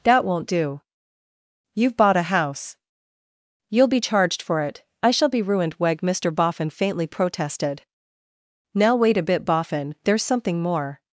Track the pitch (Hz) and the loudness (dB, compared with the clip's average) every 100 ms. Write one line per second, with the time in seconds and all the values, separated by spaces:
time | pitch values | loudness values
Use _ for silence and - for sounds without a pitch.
0 | 233 254 190 175 - 175 151 143 _ _ | 4 4 2 -4 -2 -2 -2 -6 _ _
1 | _ _ _ _ _ _ _ - 254 233 | _ _ _ _ _ _ _ -2 0 4
2 | 202 185 170 185 147 143 - - _ _ | 4 4 0 0 -2 -6 -16 -20 _ _
3 | _ _ _ _ _ _ _ 214 262 254 | _ _ _ _ _ _ _ 2 4 2
4 | - 214 180 - - 160 147 - _ _ | 0 0 0 -2 -4 -2 -2 -8 _ _
5 | 226 247 302 247 196 202 165 - 170 165 | 0 2 0 0 0 0 -2 0 -2 0
6 | 180 185 175 160 170 - 156 - 196 170 | -2 -2 -2 0 -2 0 -6 -2 -4 -2
7 | 165 - 180 - 147 - 147 143 _ _ | -6 -2 -4 -2 -6 -4 -4 -6 _ _
8 | _ _ _ _ _ _ _ 196 214 247 | _ _ _ _ _ _ _ 0 2 4
9 | 226 208 160 175 - 160 165 151 143 151 | 4 2 0 -2 0 -2 -2 -6 -6 -4
10 | - 214 - 247 226 170 170 170 139 143 | 0 0 0 -2 -2 -2 -2 -2 -4 -10
11 | _ | _